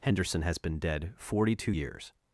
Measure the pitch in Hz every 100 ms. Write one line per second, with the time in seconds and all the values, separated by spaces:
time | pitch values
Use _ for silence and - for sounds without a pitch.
0 | - 98 92 87 82 85 85 78 82 78
1 | 85 - - 104 110 113 - 87 67 -
2 | - _ _